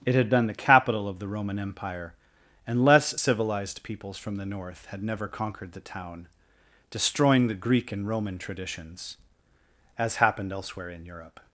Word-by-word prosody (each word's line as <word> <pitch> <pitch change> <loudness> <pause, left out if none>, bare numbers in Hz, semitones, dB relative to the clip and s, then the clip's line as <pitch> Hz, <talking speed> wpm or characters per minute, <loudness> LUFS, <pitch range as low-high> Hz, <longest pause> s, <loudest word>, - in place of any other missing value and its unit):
It 125 - +1
had 125 -4 +3
been 120 -1 +4
the 105 - -5
capital 120 -5 +5
of 95 -3 -8
the 100 - -9
Roman 100 -1 -5
Empire, 90 -3 -9 0.5
and 120 +2 0
less 150 +2 +6
civilized 110 -6 -1
peoples 100 -3 -11
from 105 -2 -8
the 100 - -8
north 95 -3 -10
had 100 0 -10
never 105 -1 -5
conquered 100 -3 -8
the 95 - -14
town, 85 -3 -13 0.6
destroying 135 -4 +4
the 110 - -3
Greek 120 +4 0
and 100 -1 -6
Roman 105 -4 -4
traditions, 90 -2 -10 0.8
as 115 -1 -2
happened 95 -2 +2
elsewhere 95 -2 -9
in 85 -1 -15
Europe. 85 -1 -17
100 Hz, 165 wpm, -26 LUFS, 95-115 Hz, 0.8 s, less